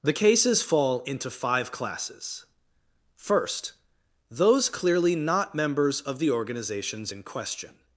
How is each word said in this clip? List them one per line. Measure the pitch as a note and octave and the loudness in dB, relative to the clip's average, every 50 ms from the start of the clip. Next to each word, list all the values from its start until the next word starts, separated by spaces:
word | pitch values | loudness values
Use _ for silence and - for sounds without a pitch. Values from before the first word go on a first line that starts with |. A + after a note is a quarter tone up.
| - | 2
The | C#3+ | 0
cases | - - G#3+ G#3+ A#3 A3+ - B3 A3+ - | 0 4 4 6 6 6 4 4 2 2
fall | - - E3 D3+ C#3 C3 B2+ A#2+ | 2 2 2 4 4 2 0 -2
into | - C#3 C#3 B2+ - C3 | -4 -6 -8 -6 -6 -8
five | - - - B2 B2 B2+ A#2+ - | -8 -4 -2 0 0 0 0 -2
classes: | - - B2+ G#2 F2+ - - - A#2+ - - - - - - _ _ _ _ _ _ _ _ _ _ _ _ _ _ | -6 -8 -6 -6 -6 -8 -10 -10 -10 -14 -12 -12 -12 -14 -16 _ _ _ _ _ _ _ _ _ _ _ _ _ _
First: | _ - - G3+ F3+ F2+ - - - - - - _ _ _ _ _ _ _ _ _ _ _ | _ -2 2 2 2 2 0 -6 -8 -8 -10 -16 _ _ _ _ _ _ _ _ _ _ _
Those | A#2 B2 F3+ G#3+ B3 C#4 B3 - | -2 2 4 4 6 4 2 -2
clearly | - - F3+ F3+ F3 F3+ F3 F3 F3 | -2 0 0 2 2 4 4 2 2
not | D#3+ D3+ D#3+ E3+ G3 G3 - - | 2 0 0 0 0 -2 -2 -2
members | D3+ D3+ D3 C#3+ D3 C#3+ C#3+ C#3 - | -2 -2 0 2 2 2 2 2 0
of | - C#3 C3+ C3 | -4 -6 -4 0
the | D#3+ D3+ | 0 0
organizations | B2 A#2 A2+ G#2+ A#2+ A#2+ A2 G2+ G#2 G2+ G2 - - G#2+ G#2+ G2+ | 2 0 -2 -4 -6 -6 -6 -4 -6 -4 -4 -6 -8 -8 -8 -8
in | G2+ G2 - | -10 -10 -12
question. | - - C3 G#2 - - - - D#2+ - _ _ _ _ | -10 -8 -8 -6 -6 -8 -8 -10 -16 -18 _ _ _ _